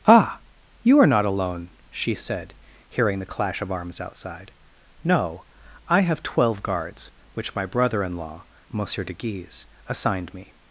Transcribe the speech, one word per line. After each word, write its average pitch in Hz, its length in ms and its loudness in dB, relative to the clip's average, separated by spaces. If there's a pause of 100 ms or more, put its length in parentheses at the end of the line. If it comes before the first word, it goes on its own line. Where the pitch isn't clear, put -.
"Ah, 226 320 8 (440)
you 269 160 6
are 233 80 8
not 107 180 4
alone!" 90 440 -2 (200)
she - 260 -4
said, 92 380 -8 (360)
hearing 104 300 0
the 95 60 -6
clash 98 360 -4
of 95 100 -6
arms 87 300 -8
outside. 90 500 -12 (520)
"No, 107 420 0 (420)
I 185 140 4
have 170 220 -2
twelve 117 400 0
guards 87 480 -6 (220)
which - 220 -8
my 98 100 -2
brother 110 380 0
in 90 140 -6
law, 80 280 -10 (260)
Monsieur 104 320 -4
de 90 100 -8
Guise, 98 540 -10 (200)
assigned 98 460 -2
me." 95 220 -18 (140)